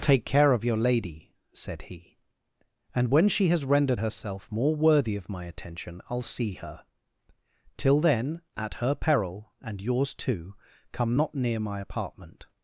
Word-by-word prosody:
Take 135 -6 +5
care 145 +1 +5
of 120 -4 +1
your 120 -2 +1
lady, 110 -10 -1 0.2
said - - -3
he; 85 -1 -16 0.8
and 125 -1 +1
when 160 +8 +6
she 195 -2 +4
has 170 -3 +2
rendered 140 -3 +2
herself 100 -2 -3
more 125 +8 +1
worthy 150 -8 +3
of 100 - -11
my 90 -3 -7
attention, 85 +1 -9
I'll 125 0 -3
see 115 -3 0
her; - - -12 0.9
till 140 +2 +4
then, 150 +1 +1
at 110 -3 -6
her 125 +9 0
peril, 105 - -1
and 105 -6 -8
yours 125 +4 +1
too, 100 -5 -4 0.4
come 120 +2 0
not 155 +1 0
near 120 -4 -1
my 100 -2 -4
apartment. 100 - -9
120 Hz, 160 wpm, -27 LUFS, 100-140 Hz, 0.9 s, when